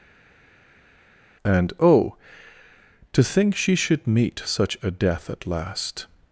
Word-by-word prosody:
And, 90 -3 +2
oh, - - +5 1.0
to 135 - +5
think 195 - +1
she 190 - +2
should 160 -3 0
meet 115 0 0
such - - -1
a 95 - -3
death 90 -1 -2
at - - -10
last! 85 -2 -6
110 Hz, 115 wpm, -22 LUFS, -, 1.0 s, oh